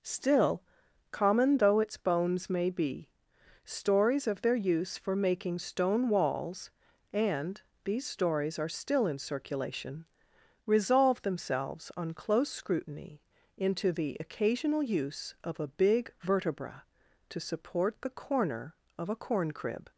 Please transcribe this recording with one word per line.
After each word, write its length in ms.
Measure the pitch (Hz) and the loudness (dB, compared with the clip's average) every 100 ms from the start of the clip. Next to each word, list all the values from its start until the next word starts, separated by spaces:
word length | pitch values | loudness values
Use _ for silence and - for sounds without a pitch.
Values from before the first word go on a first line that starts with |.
Still, 600 | - - 254 277 156 170 _ _ _ _ _ | -10 -4 2 4 4 0 _ _ _ _ _
common 460 | - 202 220 262 285 | 0 4 6 4 6
though 220 | 202 208 | 6 4
its 180 | 220 - | 0 -2
bones 520 | - 175 175 180 - | 0 2 2 0 0
may 200 | 180 180 | 0 0
be, 420 | 180 147 127 160 _ _ _ _ - | 0 -2 -2 -12 _ _ _ _ -20
stories 640 | - - - 196 214 277 233 | -14 -4 2 4 4 2 0
of 140 | 202 | 0
their 140 | 233 | 2
use 420 | 240 190 165 185 - | 2 2 2 0 -6
for 180 | - | -2
making 440 | 190 190 185 185 175 | 2 2 0 -2 -4
stone 500 | - - 185 220 247 | -6 -2 2 2 2
walls 640 | 208 151 139 151 185 - _ _ _ _ | 2 2 0 -6 -10 -16 _ _ _ _
and 480 | 208 214 143 160 196 _ _ | 0 0 0 -2 -8 _ _
these 220 | - 226 | -4 -4
stories 520 | - - 175 151 151 165 | -6 -2 0 2 0 -2
are 100 | 160 | -6
still 380 | - - 277 | -6 0 2
in 140 | 196 139 | 2 -2
circulation 840 | - 139 - 139 135 - 131 151 165 _ _ _ _ _ | -4 -6 -4 -4 -4 -6 -8 -10 -12 _ _ _ _ _
resolve 560 | - 214 202 254 262 247 | 2 2 4 4 4 2
themselves 680 | 202 185 - 131 135 160 - - | -2 -4 -2 -2 -2 -8 -12 -8
on 160 | 165 | -8
close 360 | 165 - 214 285 | -6 0 0 0
scrutiny 720 | - - 170 - 147 147 147 _ _ _ - | -6 -2 -2 -2 -12 -14 -18 _ _ _ -2
into 340 | 190 185 190 | -2 0 -2
the 240 | 165 151 - | 0 -4 -6
occasional 600 | - - 214 240 302 302 | -10 0 0 2 0 0
use 540 | 269 185 139 - - - | 0 0 -2 -6 -14 -10
of 160 | 170 - | -10 -6
a 80 | 147 | -8
big 460 | - 196 233 240 _ | 2 4 4 -2 _
vertebra 640 | 170 190 180 139 120 123 _ _ _ _ _ | 0 0 0 -4 -10 -12 _ _ _ _ _
to 100 | 170 | -10
support 600 | - 160 - 175 190 - | -6 -8 -4 -2 -2 -2
the 80 | 254 | -10
corner 680 | - - 269 180 113 131 _ _ - | -10 -4 0 0 -2 -10 _ _ -10
of 120 | 170 | -6
a 60 | |
corn 360 | 220 - 220 160 | -6 -2 -2 -2
crib. 360 | - 120 - - | -4 -6 -6 -12